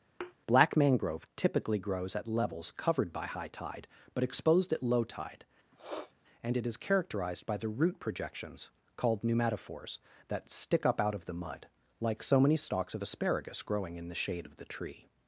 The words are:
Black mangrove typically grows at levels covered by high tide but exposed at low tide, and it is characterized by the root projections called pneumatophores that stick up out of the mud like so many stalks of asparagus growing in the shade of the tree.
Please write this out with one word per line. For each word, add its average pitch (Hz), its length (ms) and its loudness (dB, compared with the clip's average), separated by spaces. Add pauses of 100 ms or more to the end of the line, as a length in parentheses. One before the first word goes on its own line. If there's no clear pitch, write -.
(460)
Black 131 300 8
mangrove 120 480 4 (100)
typically - 440 0
grows 95 360 -2
at 104 120 -4
levels 104 440 -2
covered 120 400 0
by 85 140 -6
high - 220 -8
tide 80 400 -10 (260)
but 123 100 0
exposed 165 500 2
at - 100 -2
low 120 200 2
tide, - 420 -8 (960)
and 120 120 -2
it 117 120 -2
is 117 100 0
characterized 98 720 -2
by 107 100 -2
the 110 120 -4
root 139 300 0
projections - 720 -8 (260)
called 113 260 0
pneumatophores 113 760 -2 (300)
that - 220 -6
stick - 340 0
up 120 160 2
out 104 140 2
of 98 100 -8
the 85 100 -6
mud 85 340 -8 (320)
like 113 220 -2
so - 160 6
many 143 180 6
stalks - 380 -2
of 101 80 -4
asparagus 98 600 -2
growing 95 340 -2
in 85 120 -8
the 87 60 -8
shade 87 320 -4
of - 100 -16
the - 100 -12
tree. - 420 -10 (180)